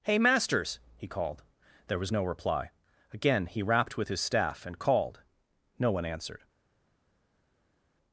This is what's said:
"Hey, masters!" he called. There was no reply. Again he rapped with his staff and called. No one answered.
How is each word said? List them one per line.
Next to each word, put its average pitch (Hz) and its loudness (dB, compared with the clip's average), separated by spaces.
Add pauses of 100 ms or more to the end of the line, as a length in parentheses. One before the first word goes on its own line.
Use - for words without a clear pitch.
"Hey, 214 2
masters!" 226 2 (180)
he - -12
called. 82 -6 (420)
There 95 -2
was 95 -2
no 107 0
reply. 82 -2 (420)
Again 117 2
he 101 -4
rapped 113 2
with 107 -2
his 92 -2
staff 92 0
and 87 -10
called. 104 2 (580)
No 123 2
one 87 -2
answered. - -8 (1700)